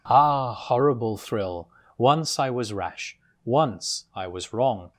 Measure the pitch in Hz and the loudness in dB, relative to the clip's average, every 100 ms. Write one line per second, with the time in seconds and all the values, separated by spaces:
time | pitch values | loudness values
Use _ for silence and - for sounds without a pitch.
0 | - 127 147 139 127 107 - 123 143 123 | 4 4 6 2 -2 -6 0 2 4 2
1 | 113 104 - 110 95 87 85 _ _ - | -2 -4 -4 -4 -2 -6 -10 _ _ 2
2 | 123 156 156 - 135 123 110 101 87 - | 4 4 0 -2 -2 -2 -4 -4 -6 -8
3 | - - _ _ 117 135 151 95 - - | -14 -16 _ _ 0 2 2 -2 -8 -8
4 | _ - 92 90 - 110 131 101 90 | _ -10 -8 -8 -8 -2 0 -2 -10